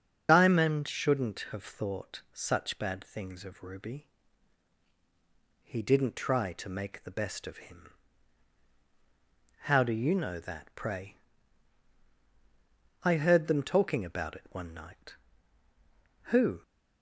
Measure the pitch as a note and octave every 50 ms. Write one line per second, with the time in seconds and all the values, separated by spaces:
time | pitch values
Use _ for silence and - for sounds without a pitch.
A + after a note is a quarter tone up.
0 | _ _ _ _ _ - D#3+ F3 F3+ F#3 F#3 E3+ D#3+ D#3 D#3 D3+ D3 - - -
1 | - D3 C#3+ C#3 C3 A2 G2 - - - - G2+ - - - - G#2+ G2+ G2 F#2
2 | - _ - - _ _ _ - - - C3 G2+ - - - _ A#2 F#2+ F#2+ F#2
3 | - - - A2 G2 F#2 F#2 F#2 F#2+ F#2+ F2 - - F#2 F#2 G2 - A2+ B2+ D3
4 | - _ _ _ _ _ _ _ _ _ _ _ _ _ _ _ _ _ _ _
5 | _ _ _ _ _ _ _ _ _ _ _ _ _ _ - A#2 G2+ - C3+ C3+
6 | C3+ A#2 - - - - C3 B2+ G#2+ F#2 E2+ - - G2 F#2 G2 G2+ G2 - -
7 | - - F2+ - G#2+ F#2+ - - - F2 E2 - - - - - - - - _
8 | _ _ _ _ _ _ _ _ _ _ _ _ _ _ _ _ _ _ _ _
9 | _ _ _ _ _ _ _ _ _ _ _ _ - - D3 C3+ B2+ A#2 A2+ A2
10 | A#2+ D3 F#3+ G3 D#3 F#2+ F2 E2+ - - E2+ D#2 C#2 - _ - - A2+ G2+ F2+
11 | F#2+ G2 - _ _ _ _ _ _ _ _ _ _ _ _ _ _ _ _ _
12 | - _ _ _ _ _ _ _ _ _ _ _ _ _ _ _ _ _ _ _
13 | - F3+ E3+ D#3 D3 F3 F3 E3+ D#3+ E3 D#3 C#3+ C#3 - - F#3+ G3 - - B2
14 | F#2+ E2+ - F2+ D#2+ D#2 - - _ - - F#2+ F2 E2+ E2 D#2+ D#2+ D#2+ F2+ _
15 | _ - - _ _ _ _ _ _ _ _ _ _ _ _ _ _ _ _ _
16 | _ _ _ _ _ - - B3+ B3 D#3 F#2 E2 - _ _ _ _ _ _ _